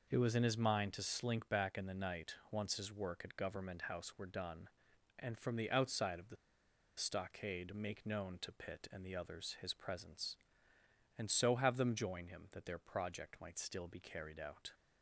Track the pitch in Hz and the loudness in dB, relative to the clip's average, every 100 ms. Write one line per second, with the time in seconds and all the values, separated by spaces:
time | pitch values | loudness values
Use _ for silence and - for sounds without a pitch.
0 | _ 127 120 117 120 110 113 107 101 95 | _ 4 6 6 4 6 6 6 4 -2
1 | 98 - 123 113 - 104 95 - 95 95 | -2 0 2 2 4 2 2 0 -4 -2
2 | 95 87 80 - - 107 101 - 101 104 | 0 -2 -6 -12 -4 -2 0 -2 -4 -2
3 | 95 85 98 - 95 98 95 87 - 87 | -2 -2 -8 -2 -2 -2 -4 -6 -4 -4
4 | - - 95 95 87 82 95 _ _ - | -6 -10 -6 -4 -4 -6 -12 _ _ -20
5 | _ - 123 110 - 117 110 131 131 - | _ -8 -6 -2 -2 0 4 4 4 2
6 | 98 87 92 - _ _ _ _ _ - | 0 0 -10 -16 _ _ _ _ _ -6
7 | - 101 87 - 104 90 90 104 107 107 | -2 -2 -2 -4 -2 -2 -4 -4 -4 -4
8 | 110 107 95 90 - - - 82 - 101 | -2 0 0 -4 -8 -8 -10 -8 -10 -10
9 | 92 92 85 85 - - - - - 90 | -4 -4 -4 -6 -6 -6 -6 -6 -4 -4
10 | 85 - - - _ _ _ - _ _ | -6 -8 -8 -8 _ _ _ -20 _ _
11 | _ - 107 - 120 123 131 123 123 110 | _ -6 2 6 6 8 6 6 4 4
12 | 101 90 87 87 85 - - 85 - 98 | 0 -2 -6 -10 -10 -10 -6 -6 -2 0
13 | 90 87 80 - 85 - - 95 87 87 | 0 -4 -10 -10 -8 -8 -6 -4 -6 -8
14 | - 85 78 80 76 - - - _ _ | -8 -8 -6 -6 -8 -8 -16 -18 _ _